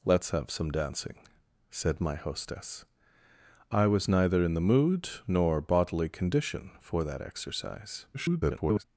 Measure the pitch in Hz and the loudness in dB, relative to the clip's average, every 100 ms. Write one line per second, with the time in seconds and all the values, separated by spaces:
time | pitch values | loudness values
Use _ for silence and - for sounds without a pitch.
0 | - 90 - 80 - - 80 76 73 - | 4 2 2 -4 -4 -6 -2 -2 -4 -6
1 | - - - _ _ _ _ - 85 76 | -12 -14 -20 _ _ _ _ -4 -2 0
2 | 80 73 - - - - - - - _ | -4 -4 -6 -8 -10 -12 -12 -16 -18 _
3 | _ _ _ _ - _ _ 104 104 101 | _ _ _ _ -20 _ _ 2 4 4
4 | - 92 92 90 85 82 90 127 156 185 | 4 4 4 4 2 2 4 4 4 0
5 | - - - 90 85 78 76 87 87 85 | -6 -12 -2 2 4 2 2 2 2 0
6 | 82 - 90 143 - - - - - 85 | -4 -2 0 0 -2 -10 -12 -20 -4 -2
7 | 76 69 - - - - - - 104 - | -2 -6 -10 -10 -10 -10 -10 -12 -14 -16
8 | - - - 175 151 - 78 - - | -14 -6 -4 0 0 0 0 0 -2